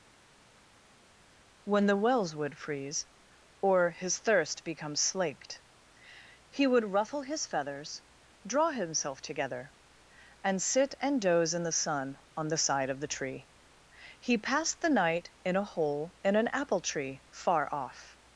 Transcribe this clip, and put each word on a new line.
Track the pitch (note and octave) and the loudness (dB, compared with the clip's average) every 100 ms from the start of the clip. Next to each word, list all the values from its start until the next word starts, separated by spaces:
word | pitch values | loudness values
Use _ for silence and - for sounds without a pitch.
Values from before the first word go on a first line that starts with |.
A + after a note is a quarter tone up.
| _ - _ - - - - - - - - - - - - - | _ -20 _ -20 -20 -20 -20 -20 -20 -20 -20 -20 -20 -20 -20 -14
When | G3+ G3+ G3+ | 2 4 6
the | G3 | 4
wells | A3 C4 F3 | 4 4 2
would | D3+ D3 D3 | -2 -6 -6
freeze | - C#3+ C#3 D#3 - - - - - - | -8 -6 -4 -8 -8 -18 -20 -20 -20 -2
or | G3 F#3 F3 | 2 4 4
his | E3+ F3+ - | 0 -6 -2
thirst | - G3+ D3+ - | 2 2 2 -6
become | E3+ D#3 D#3 D3 | -8 -8 -6 -2
slaked, | - F#3+ E3+ C3 - - - - - - - - - - - | -2 -2 -4 -4 -16 -18 -18 -20 -20 -20 -20 -20 -20 -20 -12
he | - C#4 | 0 4
would | B3 | 4
ruffle | G#3+ G3 A3 C#4+ | 4 0 0 -4
his | C4 D#4 - | -6 -6 -4
feathers, | E3 C#3 C#3 D#3 - - - - - | -4 -4 -8 -12 -14 -18 -20 -20 -20
draw | G3 B3+ E4 | -4 0 0
himself | C4+ E3+ D#3 D3+ C3+ | 0 -4 -4 -4 -8
together, | - D3 C3+ B2+ C3+ - - - - - - - | -8 -4 -4 -4 -10 -20 -20 -20 -20 -20 -20 -4
and | G3 F#3+ | -2 0
sit | - C4 C4+ - | 0 2 2 0
and | C#4 C#4 | 0 2
doze | G3 E3+ E3 | 4 4 4
in | F3 | 0
the | E3+ | -2
sun | E3 F3 D3 C3+ C#3 - - | -2 -2 -2 -4 -10 -12 -6
on | D#3 | -2
the | D#3 | 0
side | - C#3 C3 | 0 0 0
of | C3+ | -4
the | D3 | -6
tree. | - C3 C#3 - - - - - - - - | -6 -8 -8 -16 -20 -20 -20 -20 -20 -20 -10
He | - A#3+ | 0 0
passed | - C#4+ D#4+ - | 2 -2 -2 -2
the | E4+ | 2
night | A#3+ E3+ E3+ - - | 4 4 0 -4 -6
in | F#3 | -2
a | F#3 | 0
hole | G3+ - D3+ D3 E3 - | -2 -2 0 0 -6 -2
in | G3 | 2
an | G#3 A#3 | 4 2
apple | - C#4+ F#3+ | -2 -2 -2
tree | - D#3+ C3+ C3+ - | -2 -4 -6 -10 -16
far | - - E3 C#3+ | -4 0 2 0
off. | D3 B2 - - - - | -4 -6 -12 -20 -20 -20